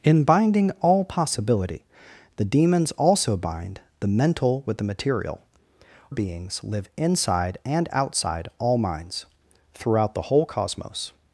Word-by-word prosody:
"In 155 0 +6
binding 200 +5 +5
all 185 +3 +5
possibility, 120 - -1 0.5
the 105 - -1
Demons 165 - +3
also 170 - +3
bind 85 +3 -8 0.2
the 105 - -3
mental 130 +3 +1
with 110 -3 -4
the 105 - -4
material. 105 +3 -3 0.7
Beings 95 -7 -6
live 105 0 -6
inside 155 - 0
and 160 +5 -1
outside 130 -11 -1
all 120 +2 +1
minds, 90 -5 -4 0.5
throughout 110 -2 0
the - - -5
whole 145 +4 +5
cosmos. - - -6
120 Hz, 125 wpm, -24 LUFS, 100-160 Hz, 0.7 s, In